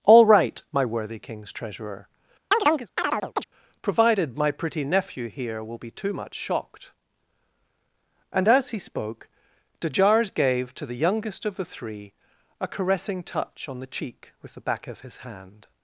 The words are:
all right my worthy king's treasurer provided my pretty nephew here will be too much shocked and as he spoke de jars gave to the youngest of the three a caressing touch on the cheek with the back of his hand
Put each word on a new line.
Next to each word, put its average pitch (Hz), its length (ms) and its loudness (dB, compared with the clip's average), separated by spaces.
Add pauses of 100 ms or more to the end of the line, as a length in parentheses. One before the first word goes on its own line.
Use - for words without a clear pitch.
all 226 200 12
right 196 360 4 (100)
my 139 140 2
worthy 110 340 -4
king's 107 320 -12
treasurer 104 580 -10 (1700)
provided 190 540 2
my 147 160 2
pretty 151 320 -4
nephew 139 460 -2
here 113 340 -6
will 113 140 -10
be 117 140 -10
too 202 220 -6
much 123 220 -8
shocked - 560 -6 (1400)
and 185 140 2
as 254 240 4
he 220 80 -4
spoke - 480 -6 (520)
de 165 100 -2
jars 202 400 4
gave 127 460 0
to - 100 -8
the 123 100 -6
youngest 185 500 -2
of 208 100 -4
the 180 100 -4
three 104 480 -10 (460)
a 190 80 -4
caressing 185 560 -2
touch - 460 -6
on 127 100 -8
the 127 80 -10
cheek - 440 -10 (100)
with - 140 -16
the 120 60 -14
back - 260 -4
of 120 140 -12
his 127 160 -16
hand 101 500 -16 (160)